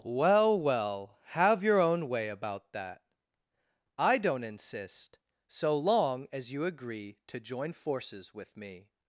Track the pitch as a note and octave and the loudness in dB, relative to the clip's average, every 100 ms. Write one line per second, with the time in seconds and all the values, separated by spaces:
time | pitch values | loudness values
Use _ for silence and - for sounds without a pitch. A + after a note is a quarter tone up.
0 | A#2 B2 E3 G#3 A3 G#3 D3 B2 G#2 G2+ | -4 2 6 6 6 4 2 2 0 -4
1 | G2+ _ - D#3+ F#3+ A3 G#3 G3+ E3 E3+ | -10 _ -10 2 4 4 4 4 4 2
2 | C#3+ A#2+ G#2+ G2+ G#2+ G2+ _ G#2 F#2+ F2+ | 0 -2 -2 -4 -6 -6 _ -10 -8 -12
3 | _ _ _ _ _ _ _ _ _ - | _ _ _ _ _ _ _ _ _ 0
4 | E3+ B3+ F#3+ C3 A2+ G#2+ - A2+ G2 - | 2 2 0 -2 -6 -10 -10 -10 -10 -12
5 | - _ _ _ _ - D#3 D3+ E3 A3+ | -16 _ _ _ _ -2 0 2 4 4
6 | D3 B2+ C#3+ C#3 B2 C#3 E3+ D3+ B2 A2 | 2 -2 -6 -10 -8 -4 -4 -4 -8 -8
7 | G2+ - - B2 A2 B2+ D3+ E3 D#3 C3 | -10 -14 -12 -12 -8 -6 -6 -6 -4 -4
8 | - G2+ F2+ G#2+ G2 G#2+ G2+ F2+ G2 _ | -6 -12 -14 -14 -16 -14 -14 -14 _ _